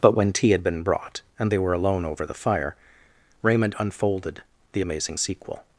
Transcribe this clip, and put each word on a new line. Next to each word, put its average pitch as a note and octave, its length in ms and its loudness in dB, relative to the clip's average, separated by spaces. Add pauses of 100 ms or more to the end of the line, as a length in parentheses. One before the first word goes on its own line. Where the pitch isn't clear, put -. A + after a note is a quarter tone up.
But G#2+ 140 6
when G2+ 180 2
tea - 160 2
had F#2 140 4
been E2+ 180 -2
brought, - 400 -2 (160)
and G#2+ 140 0
they G2+ 80 2
were F#2 140 0
alone F2+ 320 0
over D#2 200 -6
the - 80 -12
fire, D#2+ 440 -2 (680)
Raymond A2 340 2
unfolded G2 640 -4 (320)
the G2+ 80 -2
amazing D#2+ 380 -4
sequel. - 500 -8 (140)